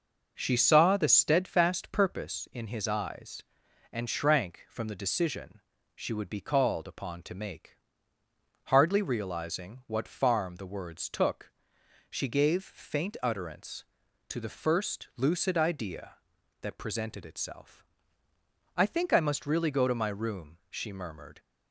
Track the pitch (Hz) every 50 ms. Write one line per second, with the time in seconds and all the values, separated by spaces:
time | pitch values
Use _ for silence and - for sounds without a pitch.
0 | _ _ _ _ _ _ _ - - - 127 117 - - 156 151 165 180 196 196
1 | 170 143 - - - - 151 180 185 - - 180 170 175 180 - - - - -
2 | 196 180 - - 80 - - - - - - 123 113 104 117 110 101 110 107 107
3 | 95 87 - - - - - - - _ _ _ _ _ _ _ _ _ - 117
4 | 120 113 - - - 147 151 135 101 95 - - - _ - - 113 107 104 92
5 | 101 90 - - 175 151 - 87 67 - - - _ _ _ _ _ _ _ -
6 | - - 113 107 104 92 110 101 _ - 147 139 131 117 95 82 80 92 - -
7 | 101 90 85 87 - - 90 95 107 101 82 78 _ - _ _ _ _ _ _
8 | _ _ _ _ _ _ _ _ _ _ _ _ _ - 135 135 151 170 196 208
9 | 202 151 127 107 101 92 90 85 82 87 - - 90 92 113 131 - - 110 107
10 | 110 - - - 135 127 117 110 95 90 90 92 98 90 98 101 90 85 80 -
11 | - - - - 185 123 - _ - _ _ _ _ _ _ _ _ _ _ _
12 | _ _ - - 139 123 113 139 143 151 165 190 - - _ - - - - 147
13 | 170 202 - - - 120 110 98 90 82 76 - - - - - - _ _ _
14 | _ _ _ _ _ _ - 131 107 110 - - - 156 160 190 202 - - -
15 | - _ _ - 123 143 175 - - 185 175 170 156 170 165 139 113 95 85 73
16 | - - - _ _ _ _ _ _ _ _ _ - 104 - - - 113 101 110
17 | 110 113 - 101 85 82 - - - - 73 - - - - - _ _ _ _
18 | _ _ _ _ _ _ _ _ _ _ _ _ _ _ _ - 190 208 - 330
19 | 359 349 262 180 156 151 143 - - 143 151 170 165 160 131 139 127 127 120 117
20 | 110 107 101 101 110 113 104 92 80 76 82 _ _ _ - - - 110 98 95
21 | 92 82 78 78 73 76 80 - _ _ _ _ _ _